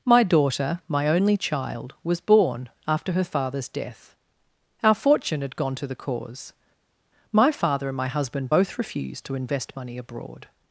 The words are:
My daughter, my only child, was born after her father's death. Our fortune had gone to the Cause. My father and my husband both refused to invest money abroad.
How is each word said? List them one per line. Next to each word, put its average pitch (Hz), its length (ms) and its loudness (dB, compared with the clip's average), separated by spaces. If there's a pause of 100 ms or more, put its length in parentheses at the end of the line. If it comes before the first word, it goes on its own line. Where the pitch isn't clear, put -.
My 240 180 6
daughter, 151 640 2
my 147 200 0
only 196 300 2
child, 127 560 -6 (100)
was 170 180 -2
born 135 480 4 (180)
after 156 240 0
her 185 120 0
father's 135 460 -4
death. - 460 -10 (680)
Our 220 120 6
fortune 214 460 2
had 135 140 -8
gone 135 200 -4
to 135 120 -8
the 127 80 -8
Cause. 120 580 -8 (800)
My 233 180 6
father 139 380 0
and 135 80 -4
my 131 100 -2
husband 135 420 -2
both 180 320 2
refused - 460 -6
to 135 100 -6
invest 131 420 -4
money 123 200 -10
abroad. 123 500 -12 (240)